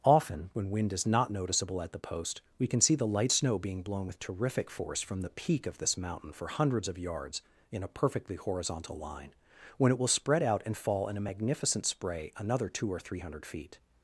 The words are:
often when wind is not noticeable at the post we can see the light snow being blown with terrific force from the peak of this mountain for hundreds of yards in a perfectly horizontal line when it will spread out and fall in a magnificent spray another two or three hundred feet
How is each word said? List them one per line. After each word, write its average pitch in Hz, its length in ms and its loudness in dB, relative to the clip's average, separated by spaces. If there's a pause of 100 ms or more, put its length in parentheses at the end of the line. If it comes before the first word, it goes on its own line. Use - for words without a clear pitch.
often 101 480 6
when 98 180 -2
wind 104 220 2
is 92 120 -2
not 117 240 4
noticeable 92 500 -2
at 85 120 -4
the - 80 -8
post - 420 -6 (160)
we 131 80 2
can 123 160 2
see 160 140 6
the 131 100 0
light 107 280 2
snow 120 280 2
being 92 240 -4
blown 98 240 -4
with 90 160 -8
terrific 101 500 -4
force - 300 -6
from 92 220 -4
the 90 100 -6
peak - 340 -2
of - 120 -6
this - 180 0
mountain 85 380 -8
for - 140 -8
hundreds 127 380 2
of 87 120 -4
yards 82 420 -6 (320)
in 98 100 -4
a 95 60 -6
perfectly - 480 0
horizontal 85 600 -4
line 73 360 -10 (440)
when 131 120 8
it 127 80 4
will 123 100 2
spread 156 340 4
out 110 240 4
and 110 100 -2
fall 101 320 0
in 104 80 -4
a 101 100 -2
magnificent 107 600 0
spray 85 500 -4
another 110 320 0
two 101 240 -2
or - 60 -2
three 90 220 -6
hundred 82 240 -10
feet - 340 -12 (240)